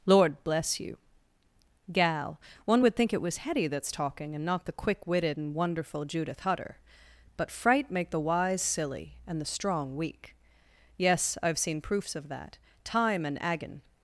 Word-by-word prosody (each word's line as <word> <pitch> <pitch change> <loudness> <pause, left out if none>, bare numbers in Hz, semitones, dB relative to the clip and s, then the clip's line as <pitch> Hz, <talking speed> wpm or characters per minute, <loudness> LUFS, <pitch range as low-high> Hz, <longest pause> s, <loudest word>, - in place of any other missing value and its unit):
"Lord 190 -6 +7
bless 160 0 +1
you! - - -10 0.9
gal; 160 -4 +2 0.3
one 230 +4 +6
would 240 -2 +6
think 235 -2 +3
it 200 - +1
was 170 -1 -2
Hetty 285 - -1
that's 145 -2 -3
talking, 150 0 -5
and 150 +1 -5
not 180 0 -1
the - - -5
quick 210 -3 -2
witted 170 -4 +1
and 150 -1 -5
wonderful 165 -3 -2
Judith 160 +2 -5
Hutter! 190 -2 -2 0.6
But - - -3
fright 260 +3 +3
make 180 -2 -2
the 165 - -1
wise 180 +4 +1
silly, 145 -2 -2
and 165 -3 -4
the - - -6
strong 150 -6 -2
weak. 155 - -7 0.6
Yes, 180 -2 +4
I've 165 -2 +2
seen 155 -2 0
proofs 200 +2 -3
of 150 -2 -9
that, 135 - -11 0.2
time 220 -7 +2
and 145 -1 -4
ag'in! 165 -4 -3
165 Hz, 170 wpm, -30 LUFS, 150-185 Hz, 0.9 s, Lord